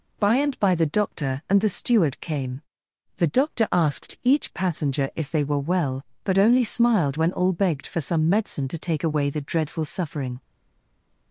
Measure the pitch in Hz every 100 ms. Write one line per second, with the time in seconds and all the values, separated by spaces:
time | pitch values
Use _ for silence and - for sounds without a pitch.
0 | _ _ 202 247 294 - 196 170 156 208
1 | 208 - 139 135 - 196 208 - - 233
2 | 151 - - 147 127 127 _ _ _ _
3 | _ _ 165 247 302 - 220 180 156 -
4 | - - 247 285 - - 185 160 147 135
5 | 135 - 143 156 143 143 143 180 139 131
6 | - - - 190 214 254 233 - 240 220
7 | 143 139 165 - 185 175 190 147 - 165
8 | - 160 160 202 - - 135 160 - 156
9 | 160 147 143 147 143 165 151 - 151 -
10 | 165 - 131 123 _ _ _ _ _ _
11 | _ _ _